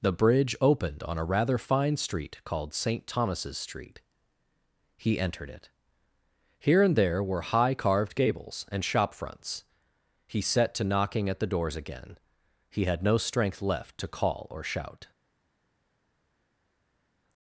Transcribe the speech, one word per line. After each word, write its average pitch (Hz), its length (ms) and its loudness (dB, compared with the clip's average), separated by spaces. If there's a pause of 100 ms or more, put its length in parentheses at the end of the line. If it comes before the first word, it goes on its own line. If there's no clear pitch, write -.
The 98 80 4
bridge 120 480 4
opened 92 440 2
on 82 160 -2
a 80 40 0
rather 113 360 2
fine 143 360 0
street - 480 -6
called 76 300 -6
Saint - 320 -4
Thomas's 95 520 -4
Street. - 440 -14 (960)
He 110 220 0
entered 80 300 -4
it. - 200 -16 (880)
Here 175 240 4
and 190 140 4
there 95 280 4
were 95 180 -2
high 123 340 2
carved 101 400 2
gables - 560 -2
and 98 120 -2
shop 107 300 2
fronts. - 500 -10 (600)
He 110 160 -2
set 117 340 0
to - 80 -2
knocking 101 460 0
at 95 100 -4
the 107 80 0
doors 85 280 -2
again: 69 420 -12 (500)
he 101 180 -2
had 87 180 0
no 107 160 4
strength 104 420 -2
left 95 380 -4
to 95 80 -6
call - 420 -2
or - 140 -8
shout. - 420 -8 (2500)